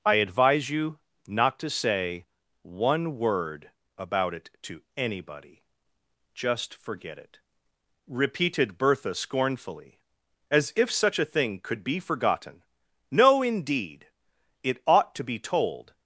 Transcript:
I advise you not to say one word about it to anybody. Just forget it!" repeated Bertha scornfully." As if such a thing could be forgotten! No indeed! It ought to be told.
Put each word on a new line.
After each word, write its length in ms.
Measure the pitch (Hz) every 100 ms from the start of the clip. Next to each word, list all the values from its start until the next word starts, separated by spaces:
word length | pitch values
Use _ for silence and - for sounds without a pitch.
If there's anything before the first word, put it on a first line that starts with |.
I 120 | 107
advise 540 | 107 101 92 131 151 131
you 280 | 151 156 151 _ _ -
not 320 | 107 127 -
to 100 | 156
say 560 | - 120 98 90 87 - _ _ _
one 540 | 87 90 120 156 165 131
word 520 | 113 98 80 76 - _ _ -
about 360 | 92 98 92
it 160 | 85 - _
to 180 | - 82 _ -
anybody. 680 | 123 95 76 73 71 - _ _ _ _ _ _ _
Just 400 | - 123 120 -
forget 440 | - - 98 82 71
it!" 200 | - - _ _ _ _ _ _ -
repeated 680 | 127 135 - 175 170 117 87
Bertha 360 | 135 139 101
scornfully." 840 | 90 - 131 131 131 - 78 69 _ _ _ _ _ _
As 240 | 147 143
if 160 | - 233
such 280 | - 214 -
a 60 |
thing 340 | 151 160 123 95
could 240 | - 117
be 160 | 110 175
forgotten! 640 | - 143 110 85 - - _ _ _ _ _
No 300 | - 262 269
indeed! 680 | 247 220 143 139 90 71 - _ _ _ _ _
It 180 | 131 127
ought 300 | - 180 -
to 80 | -
be 160 | 127 113
told. 540 | - 170 104 64 - _